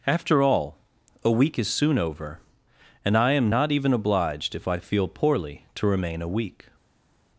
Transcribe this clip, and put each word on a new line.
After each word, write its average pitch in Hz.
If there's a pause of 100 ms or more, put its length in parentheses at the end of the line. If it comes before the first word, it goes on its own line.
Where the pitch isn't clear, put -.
After 147
all, 95 (440)
a 117
week 127
is 107
soon 147
over, 76 (640)
and 101
I 120
am 123
not 135
even 139
obliged, 95
if 87
I 90
feel 95
poorly, 95
to -
remain 87
a 85
week. 98 (680)